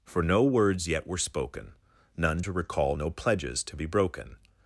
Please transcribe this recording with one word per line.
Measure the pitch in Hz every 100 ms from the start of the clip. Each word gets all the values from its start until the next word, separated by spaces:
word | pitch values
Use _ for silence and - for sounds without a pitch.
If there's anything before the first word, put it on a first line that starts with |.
For | - 90
no | 82 98
words | 139 123 101 92 85
yet | 78 -
were | 90
spoken | - 73 65 - 50 - _ _ _ -
None | 82 80
to | 92
recall | 90 82 - 71
no | 71 80
pledges | - - 101 65 -
to | -
be | 76
broken. | 78 104 92 - 55 62 _ _